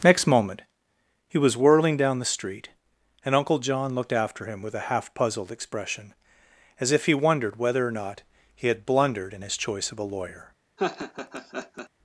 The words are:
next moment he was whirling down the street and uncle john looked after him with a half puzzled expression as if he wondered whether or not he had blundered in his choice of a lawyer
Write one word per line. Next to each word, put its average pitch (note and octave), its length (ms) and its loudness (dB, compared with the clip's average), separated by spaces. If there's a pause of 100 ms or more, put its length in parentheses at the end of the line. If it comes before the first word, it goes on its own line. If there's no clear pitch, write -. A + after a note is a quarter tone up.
next F3+ 220 6
moment G#2+ 380 2 (640)
he - 100 -4
was C3+ 200 4
whirling D#3 380 6
down C3+ 220 0
the B2 160 -4
street G2+ 360 -10 (540)
and C3+ 120 2
uncle C#3+ 240 2
john C3 340 -2
looked B2+ 200 -4
after A2 320 -2
him G2+ 180 -10
with G#2+ 100 -8
a G#2 160 -8
half A#2+ 240 -2
puzzled A2 380 -2
expression G#2 640 -10 (640)
as C3 120 0
if D3 140 2
he D#3 100 4
wondered C#3 440 0
whether B2 280 0
or A#2+ 60 -4
not G2+ 300 -8 (340)
he B2+ 120 -2
had A2+ 180 0
blundered B2 480 2
in F#2+ 80 -14
his G2+ 160 -8
choice G2+ 340 -6
of A2+ 60 -12
a G#2+ 60 -6
lawyer F2+ 420 -8 (1600)